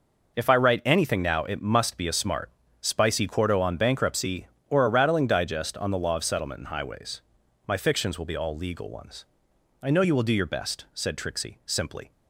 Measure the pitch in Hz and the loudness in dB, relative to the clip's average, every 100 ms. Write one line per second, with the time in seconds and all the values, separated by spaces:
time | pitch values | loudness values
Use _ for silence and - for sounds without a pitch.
0 | _ _ _ - - 127 123 120 123 175 | _ _ _ -2 4 6 6 4 4 2
1 | 151 101 85 80 - 101 104 117 117 - | 4 2 2 0 -2 -4 2 2 2 -4
2 | 82 - 95 71 - _ _ _ - - | -4 -2 -2 -4 -6 _ _ _ -4 2
3 | 110 - 101 - 107 98 90 85 117 131 | 2 2 -2 2 2 2 2 2 0 2
4 | 95 - 95 90 - _ _ 143 120 120 | 0 -2 -4 -6 -10 _ _ 2 4 4
5 | 143 165 127 95 90 78 78 - 98 95 | 2 2 2 2 2 -4 -6 -6 -4 0
6 | 85 82 - 85 73 57 67 76 67 50 | 0 -2 -2 -4 -4 -10 -8 -8 -8 -10
7 | - - _ _ _ _ - 98 160 143 | -12 -14 _ _ _ _ -4 0 2 0
8 | 101 85 82 78 80 76 90 85 52 58 | -2 -4 -6 -4 -4 -4 -6 -8 -10 -12
9 | - - - _ _ _ _ _ 131 160 | -16 -20 -20 _ _ _ _ _ 0 2
10 | 190 139 113 107 85 69 - - - - | 4 2 2 2 0 -2 -6 -10 -12 -6
11 | - 76 - - - - - - 80 - | -4 -4 -6 -6 -10 -12 -6 -4 -4 -8
12 | - _ | -16 _